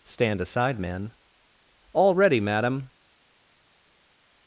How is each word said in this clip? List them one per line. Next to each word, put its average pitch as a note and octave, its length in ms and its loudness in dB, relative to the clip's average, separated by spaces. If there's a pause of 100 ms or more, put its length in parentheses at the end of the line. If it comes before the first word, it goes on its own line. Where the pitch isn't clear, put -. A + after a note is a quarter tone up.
"Stand G#2+ 380 -2
aside, B2 380 -2
men! F#2 340 -8 (800)
All F3+ 220 4
ready, F3 240 4
madam! A#2 500 -2 (1600)